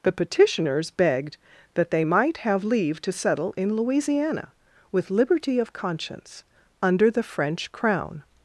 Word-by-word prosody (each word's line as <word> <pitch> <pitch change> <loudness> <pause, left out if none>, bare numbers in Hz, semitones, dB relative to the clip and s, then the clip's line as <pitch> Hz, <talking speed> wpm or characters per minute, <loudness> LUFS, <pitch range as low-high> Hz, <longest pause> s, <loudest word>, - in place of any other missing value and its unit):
The 185 - +3
petitioners 170 - +2
begged 150 -5 0 0.4
that 170 -1 0
they 165 -2 +2
might 180 - +2
have 200 -2 -1
leave 185 -9 0
to 190 - -3
settle 165 -4 -1
in 195 +3 -1
Louisiana, 290 +6 -1 0.4
with 185 -1 -1
liberty 260 - +2
of 230 -2 -1
conscience, 175 -5 -8 0.4
under 190 +4 +5
the 235 +1 -1
French 155 -4 -4
Crown. 185 -8 -2
190 Hz, 140 wpm, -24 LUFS, 165-235 Hz, 0.4 s, under